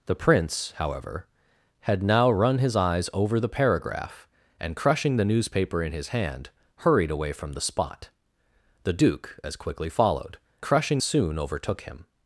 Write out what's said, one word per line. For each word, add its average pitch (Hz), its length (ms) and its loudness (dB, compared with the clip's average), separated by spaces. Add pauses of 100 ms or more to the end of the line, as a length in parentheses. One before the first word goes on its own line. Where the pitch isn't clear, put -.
The 95 80 0
Prince, - 600 2
however, - 500 -6 (540)
had 98 220 0
now 113 260 4
run 120 280 4
his 127 180 0
eyes 90 380 2
over 104 260 2
the 113 100 0
paragraph, - 760 -2 (320)
and 82 160 -6
crushing 143 420 0
the 104 80 4
newspaper 101 580 0
in 78 100 -4
his 76 160 -8
hand, 69 400 -4 (280)
hurried 104 340 4
away 73 220 -2
from 73 200 -8
the - 80 -8
spot. - 480 -6 (760)
The 92 100 0
Duke 90 500 0
as 73 120 -8
quickly - 340 -8
followed, 92 480 0 (240)
crushing 143 420 2
soon 80 380 0
overtook 73 420 -4
him. - 240 -16 (200)